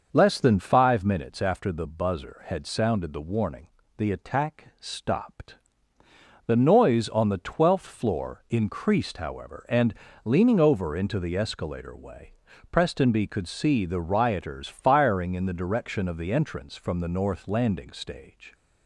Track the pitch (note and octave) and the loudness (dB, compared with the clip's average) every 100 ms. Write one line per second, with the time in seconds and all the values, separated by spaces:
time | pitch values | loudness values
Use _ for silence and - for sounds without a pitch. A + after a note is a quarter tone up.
0 | _ C#3 G3 - C3+ G2 - B2+ B2+ A#2+ | _ 4 4 6 4 4 4 4 6 4
1 | F#2+ F#2+ D#2 - G2 F2+ G#2 D#2+ D#2 D#2+ | 2 0 -4 -4 -2 -2 -4 -4 -8 -4
2 | F2+ F2 - - - D#2+ D2 - A2 A2 | -4 -4 -8 -18 -8 -8 -6 -2 0 0
3 | E2 D2+ D#2 G#2+ F#2+ B1+ D#2+ _ _ - | -4 -8 -6 -4 -4 -6 -18 _ _ -4
4 | G#2+ F#2 - - D3+ - - _ - - | -2 -2 -2 -2 -2 -8 -20 _ -14 -10
5 | - - - - - - _ _ _ _ | -4 -4 -6 -18 -20 -20 _ _ _ _
6 | _ _ - - - A#2 C3+ A3 G3+ A#2 | _ _ -20 -12 0 2 6 6 6 2
7 | A2 A2 G#2+ F#2+ - - D#3+ F#3+ - - | 0 0 0 -2 -6 2 2 2 -4 -4
8 | A#2 D#2 B1+ B1+ _ A#2+ G#2 - - G#3 | -2 -2 -6 -12 _ -2 -2 -2 0 0
9 | - - D#2+ B1+ B1 - - A#2+ A#2+ - | -2 -8 -10 -10 -14 -16 -2 2 2 -2
10 | - - G#2+ C#3+ B3 G#3+ D3+ A2+ E2 D#2 | -20 -12 0 4 4 6 4 4 -2 -2
11 | G2 G#2 E2+ F2+ A2+ - D#2+ C2+ C2 B1+ | -2 -2 -2 -2 -4 -6 -8 -10 -12 -16
12 | C2 B1+ - - _ - - E3 F3 - | -18 -18 -20 -20 _ -20 -2 0 0 2
13 | C3 A2 G2+ - F2+ - D#3 C3 F2+ F#2 | 2 4 0 -4 -8 -4 0 0 0 -4
14 | E2 G2+ B2 F#2 D#2 C2+ C2+ - C3 C#3+ | -2 0 0 -2 -6 -12 -14 -2 2 4
15 | C#3 F#2+ F2 F2+ F#2+ F2 F2+ A2+ - - | 4 2 -2 -2 -2 -2 -2 -4 -4 -4
16 | F#2 E2 E2+ C3 D3+ - C#2+ - - F2 | -4 -4 -2 -2 -2 -6 -14 -10 -6 -4
17 | E2+ F2+ G2+ F2 - A2 B2 F#2 C2 - | -2 -2 -2 -4 -4 0 0 -2 -6 -14
18 | - C2 C2 _ - _ _ _ | -14 -14 -18 _ -20 _ _ _